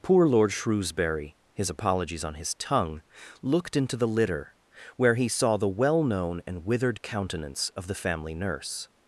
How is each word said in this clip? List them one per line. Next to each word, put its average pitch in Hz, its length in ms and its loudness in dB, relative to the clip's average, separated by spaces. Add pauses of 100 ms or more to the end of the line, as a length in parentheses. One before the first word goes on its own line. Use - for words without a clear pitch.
Poor 180 260 6
Lord 110 240 6
Shrewsbury, 82 840 -2 (160)
his 95 160 -2
apologies 90 540 -2
on 78 100 -6
his 78 220 -8
tongue, 82 480 -2 (400)
looked 151 340 0
into 135 180 0
the 120 120 0
litter, 107 480 0 (400)
where 120 200 4
he 123 120 0
saw 113 300 2
the 104 100 0
well 139 380 2
known 87 420 0
and 87 180 -8
withered 117 380 0
countenance 87 680 -6
of 87 180 -10
the 98 60 -2
family 80 380 -4
nurse. 82 560 -6 (200)